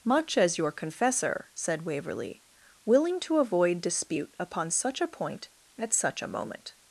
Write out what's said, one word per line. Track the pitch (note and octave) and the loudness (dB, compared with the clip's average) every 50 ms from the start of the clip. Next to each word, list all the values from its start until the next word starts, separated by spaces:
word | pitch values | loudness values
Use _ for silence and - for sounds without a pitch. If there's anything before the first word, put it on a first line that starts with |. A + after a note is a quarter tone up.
| _ | _
'Much | A3+ B3+ D#4 D#4 - - | 2 2 2 2 2 4
as | C4 F#3+ F3 E3 | 4 4 4 4
your | - D#3+ D3+ | 0 -2 -2
confessor,' | - - E3 D#3+ - - A#3 B3+ B3+ - D#3+ - - - - - _ | -2 -4 -8 -8 -2 0 0 2 2 2 0 0 -2 -4 -6 -12 _
said | - - - E3 D#3 E3 | -6 -4 -4 -4 -4 -4
Waverley, | F3 D3+ C#3+ - - F2+ A2+ A2+ F#2 - - _ _ _ - - - - _ _ | -4 -4 -4 -4 -6 -6 -6 -6 -8 -10 -14 _ _ _ -20 -20 -20 -20 _ _
willing | G#3+ A#3 C#4 D#4+ F4 F4+ F4+ | 6 6 6 6 4 0 -2
to | - - D#4+ | 0 2 4
avoid | D#4 C4+ A3+ F3+ F3 F3 F3 F3 F3 | 2 4 4 4 4 4 4 2 0
dispute | - F3 E3+ - - - E3 C#3+ - - - - | -2 -2 -2 -2 -2 -2 -4 -4 -4 -6 -8 -10
upon | F3+ - - F3 D#3+ E3 | -10 -6 -4 -4 -2 0
such | - - - C4 C4+ - | 0 0 0 -2 -2 -2
a | F4 | -4
point | E4+ - - F3 D3 C#3 C#3 - - - _ _ _ _ | -4 -4 -6 -6 -6 -6 -10 -14 -18 -20 _ _ _ _
at | - A3+ A3 - | -8 -4 0 0
such | - - - - - | 0 0 0 -2 -2
a | - | -8
moment. | - - - - - - - _ - - _ _ _ | -6 -6 -6 -6 -6 -10 -12 _ -20 -20 _ _ _